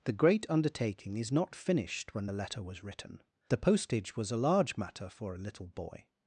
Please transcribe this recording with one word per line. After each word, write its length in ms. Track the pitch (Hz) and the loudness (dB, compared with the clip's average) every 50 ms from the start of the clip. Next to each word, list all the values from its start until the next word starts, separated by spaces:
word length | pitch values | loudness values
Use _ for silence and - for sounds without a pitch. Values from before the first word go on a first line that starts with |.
| _ | _
The 80 | - 113 | -2 2
great 360 | 101 151 165 208 214 - - | 6 6 6 6 4 2 2
undertaking 680 | 160 160 156 147 - - 120 110 98 - - 101 98 | 2 4 2 2 0 0 -2 -2 -2 -4 -8 -6 -4
is 140 | 113 117 110 | -4 -2 2
not 240 | 135 156 180 - - | 2 2 2 0 -6
finished 600 | - - - 185 143 92 - - - - - - | -6 0 2 2 2 2 -2 -6 -8 -10 -8 -6
when 120 | 110 98 | -6 -4
the 80 | 101 | -4
letter 300 | 98 98 98 - - 113 | -4 -4 -6 -6 -6 -8
was 220 | 95 90 95 - - | -8 -10 -10 -10 -12
written. 380 | 101 95 - - 95 98 - _ _ _ _ _ _ | -12 -12 -12 -14 -14 -16 -18 _ _ _ _ _ _
The 80 | 127 | -2
postage 580 | - - 180 214 196 - - 127 110 98 - - | 2 4 4 4 4 2 0 -2 -2 -2 -4 -6
was 160 | 120 107 98 | -6 -4 -2
a 60 | 120 | -2
large 400 | 113 127 147 180 202 170 120 - | 0 2 4 4 4 4 2 0
matter 320 | - 98 87 - - 98 92 | -4 -6 -6 -8 -12 -12 -12
for 240 | - - 110 98 90 | -10 -8 -8 -8 -6
a 60 | 90 | -6
little 280 | 95 104 - - 95 | -8 -10 -8 -10 -14
boy. 400 | 90 _ - 87 82 - - _ _ _ _ _ | -12 _ -8 -8 -8 -10 -14 _ _ _ _ _